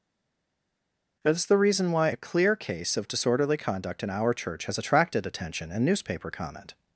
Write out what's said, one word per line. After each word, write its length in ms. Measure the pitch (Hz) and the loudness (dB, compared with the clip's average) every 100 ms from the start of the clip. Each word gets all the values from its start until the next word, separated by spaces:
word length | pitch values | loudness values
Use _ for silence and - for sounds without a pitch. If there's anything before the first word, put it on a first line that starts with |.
| _ _ _ _ _ _ _ _ _ _ _ _ | _ _ _ _ _ _ _ _ _ _ _ _
That 100 | 151 | 0
is 120 | 170 - | 2 4
the 100 | 202 | 6
reason 340 | 202 196 180 | 6 4 2
why 200 | 165 160 | 2 0
a 80 | - | -2
clear 380 | - 175 190 | -2 2 2
case 420 | 214 - 85 87 - | 0 -4 -6 -2 -4
of 120 | 101 | -4
disorderly 480 | 120 123 127 143 151 | -2 0 2 2 0
conduct 460 | - 98 90 - | -2 -4 -4 -6
in 80 | 101 | -4
our 240 | 98 117 | 0 0
church 320 | 120 - 80 - | 0 -4 -6 -6
has 100 | - | -6
attracted 480 | - 147 165 113 | 2 4 4 0
attention 460 | 85 - 85 - 82 | -4 -8 -8 -8 -6
and 140 | 101 | 0
newspaper 460 | 135 202 - 87 82 | 0 0 -2 -6 -8
comment. 440 | - 78 73 - - _ | -8 -10 -10 -18 -20 _